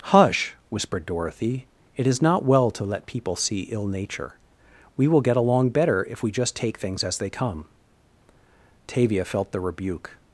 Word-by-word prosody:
"Hush!" 195 -1 +6
whispered - - -4
Dorothy, 110 +10 -4 0.3
"It 130 -1 -1
is 130 +2 +2
not 170 +4 +4
well 130 -3 +5
to 110 - -7
let 100 0 -5
people 120 -8 -5
see 95 0 -1
ill 105 -3 -5
nature. 100 0 -7 0.6
We 135 +2 +4
will 155 -1 +6
get 125 -2 +2
along 125 +1 +3
better 145 - +3
if 120 +1 -12
we 110 - 0
just 125 0 -1
take 115 -3 -3
things 95 -2 -3
as 90 0 -2
they 100 - -4
come." 95 -13 -5 1.2
Tavia 105 -7 +1
felt 100 -1 -3
the 100 - -3
rebuke 90 -1 -7
115 Hz, 175 wpm, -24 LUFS, 95-130 Hz, 1.2 s, Hush